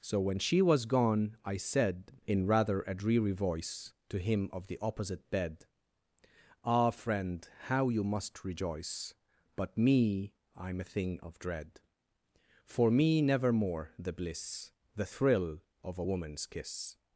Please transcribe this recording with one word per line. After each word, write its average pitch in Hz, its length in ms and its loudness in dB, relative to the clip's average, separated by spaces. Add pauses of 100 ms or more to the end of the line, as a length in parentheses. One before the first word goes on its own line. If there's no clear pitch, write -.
So - 180 -2
when 95 200 0
she 175 220 2
was 151 260 4
gone 110 580 2
I 98 120 -4
said 98 540 0 (160)
In 95 200 2
rather 107 340 2
a 98 140 -6
dreary 107 380 2
voice 90 600 -4 (160)
To 101 80 -4
him 98 340 0
of 92 140 -10
the 90 160 -10
opposite 98 480 -6
bed: 85 380 -4 (1000)
"Ah, 120 240 4
friend, 95 580 -4 (220)
how 135 180 0
you 113 160 0
must 101 400 -4
rejoice! 87 720 -6 (420)
But - 220 -4
me, 110 560 2 (220)
I'm 92 240 -8
a 90 120 -8
thing 92 280 -2
of - 180 -16
dread. 82 420 -8 (840)
For 117 260 2
me 156 300 4
nevermore 117 760 2
the 90 160 -6
bliss, - 580 -8 (240)
The 107 140 -4
thrill 92 480 2 (260)
of 92 140 -8
a 90 100 -2
woman's 85 400 -4
kiss." - 520 -12 (160)